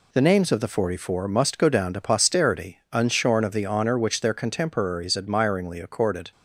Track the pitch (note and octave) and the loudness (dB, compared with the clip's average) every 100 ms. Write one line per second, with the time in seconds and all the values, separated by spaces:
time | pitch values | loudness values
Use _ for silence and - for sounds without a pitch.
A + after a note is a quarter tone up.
0 | _ C3 D3 G3+ F3 A2 A2+ - F2+ F2+ | _ 4 6 4 2 0 -2 -2 -2 -4
1 | - F#2 G2 G#2 C3+ - D#3+ A#2+ F#2 F#2+ | -4 -4 0 0 0 2 2 2 0 -6
2 | - G#2+ - F3+ C#3+ E2+ F2+ - _ A#2 | 0 2 2 2 2 0 -8 -18 _ 0
3 | A#2+ - B2+ A2 G#2+ G#2+ G2+ G#2+ A2 B2 | 0 2 2 2 2 -2 -2 0 0 0
4 | A2 - A2+ - A#2 - D#3+ B2 F#2+ F2 | -2 0 -2 -2 -4 -4 -4 -2 -2 -4
5 | F2 G2 G2+ G#2 A2 F#2+ F2 F2 E2+ - | -4 -4 -2 0 2 0 -4 -10 -12 -2
6 | A2 F2 E2+ _ | -2 -2 -10 _